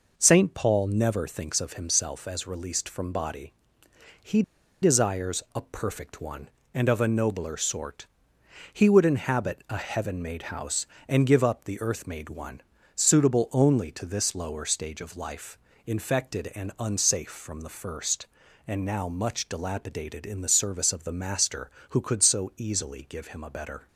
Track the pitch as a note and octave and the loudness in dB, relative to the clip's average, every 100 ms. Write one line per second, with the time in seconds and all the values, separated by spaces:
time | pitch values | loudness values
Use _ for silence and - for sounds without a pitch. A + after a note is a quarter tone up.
0 | _ _ - E3+ F#3+ - A#2 G#2 G2 G#2 | _ _ 6 8 6 2 2 4 2 2
1 | A#2 G#2 D#2+ - D#2 - E2 - E2 - | 2 0 -4 -8 -4 -4 -4 -8 -2 -2
2 | D#2+ C#2 - F2+ - F2 F2+ F2 - - | -2 -8 -8 -8 -8 -8 -6 -6 -6 -8
3 | F2+ F2 D#2 C#2+ C#2+ _ _ _ _ _ | -4 -4 -4 -8 -14 _ _ _ _ _
4 | - - - G#3+ G#3 _ _ _ F3+ A#2+ | -20 -20 0 0 0 _ _ _ 4 4
5 | G#2+ F#2+ F#2 F2 - - - - G#2+ - | 2 0 -4 -6 -6 -10 -10 -6 -6 -6
6 | D#2+ - D#2 C#2+ C#2 _ _ C3 B2 A2+ | -14 -12 -12 -12 -16 _ _ 0 2 4
7 | A2+ A2+ A2 F#2+ D#2+ D#2 - F2 D2 - | 2 2 0 -2 -8 -4 -4 -4 -10 -12
8 | - _ _ _ _ - - - G#3 G3+ | -20 _ _ _ _ -20 -20 4 8 10
9 | E3 C#3+ - B2+ F#2+ - - G2+ - A2+ | 10 6 2 0 -2 -8 -8 -8 -4 -4
10 | G#2 F#2 E2 E2 - - D2+ - - - | -4 -4 -6 -8 -8 -8 -6 -6 -6 -16
11 | - C3+ B2+ C#3 B2 A2 - G2+ A2+ A2 | 0 2 6 6 4 0 -8 -4 -4 -4
12 | - D#2+ D2+ D#2+ C#2+ C2 _ _ _ - | -6 -10 -10 -10 -12 -14 _ _ _ 2
13 | - D#3 C#3 A#2+ A#2 B2+ C#3+ C3 D#2+ - | 6 6 6 4 2 4 6 4 0 -8
14 | F2 G2+ - F2+ D#2+ D2+ D2+ - D#2+ D2+ | -6 -2 -2 -4 -8 -6 -4 -4 -4 -8
15 | E2+ F2 D#2 D2+ - - _ _ - A2 | -12 -10 -10 -10 -14 -20 _ _ -4 -4
16 | - C3 - G2+ G2+ G#2 F#2+ - A2+ G2+ | 0 -2 -2 -8 -6 -8 -10 -6 -4 0
17 | - F#2 D2 - - D#2 D#2+ - G2 D2+ | 2 0 -6 -14 -12 -12 -12 -12 -12 -8
18 | - - - _ _ _ - G2 F#2+ G#2 | -4 -6 -6 _ _ _ -8 -4 -2 -4
19 | F2+ F2 A2+ - - F2 F2+ G2 - D#2+ | -4 -2 -4 -4 -8 -6 -6 -6 -8 -10
20 | D#2 - G#2 G2 F2+ - G2+ F2 - F2+ | -10 -12 -10 -8 2 2 2 -2 -2 -2
21 | - E2+ F#2 G2 - C#2 B1+ - - C3 | -6 -6 -4 -2 -2 -2 -12 -18 -2 -2
22 | - A2 - G#2+ F#2+ - A2 G2+ D2+ C#2 | 0 2 2 2 -4 -8 -6 -4 -6 -12
23 | C#2 D#2+ - E2 D2+ D2+ D2 C#2 _ | -12 -14 -12 -14 -12 -12 -12 -12 _